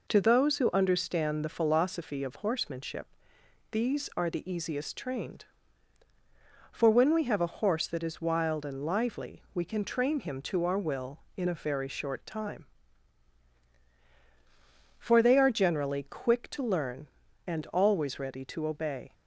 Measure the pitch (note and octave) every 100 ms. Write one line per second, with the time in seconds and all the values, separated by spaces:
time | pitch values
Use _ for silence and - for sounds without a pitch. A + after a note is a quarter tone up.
0 | _ G#3 G3+ B3 C#4+ - B3 G3 F#3+ F3+
1 | - E3+ D3+ D3+ D3+ - D#3 D#3 F3+ -
2 | - C#3 C3+ - G#3 B3+ - B2+ - -
3 | - _ _ _ _ _ _ A3 A#3+ C#4+
4 | - - E3+ D#3+ F#3 F3 E3 C#3+ - -
5 | B3+ B3+ C#3 - - _ _ _ _ _
6 | _ _ _ - - - - - A3+ A3
7 | C#4 E4 B3 G3+ E3+ - G#3 D#3+ - E3
8 | E3 - E3 E3 D#3+ D#3 C#3+ C3+ C#3+ G3
9 | A#3+ - C3 E2+ - F3+ F3 A3 G3+ -
10 | C4 D4+ F3 C3+ - F3+ F3 G3 E3+ C3+
11 | C3 C#3+ - - F3 E3+ D3+ C#3 C3+ -
12 | C#3+ C3+ - G#3+ G#3+ C3+ - _ _ _
13 | _ _ _ _ _ _ _ _ _ _
14 | _ - - _ _ _ - - _ -
15 | - A#3 A#3 C4+ C4+ G#3+ F#3 D#3 C#3+ C#3+
16 | C#3 - - A#3+ - - A#3+ F3 C3 B2+
17 | D3 _ _ _ - E3 D3+ F3+ G#3 F#3+
18 | C#3+ - C3+ C3+ C3+ - D#3 D3+ D#3 C3+
19 | - _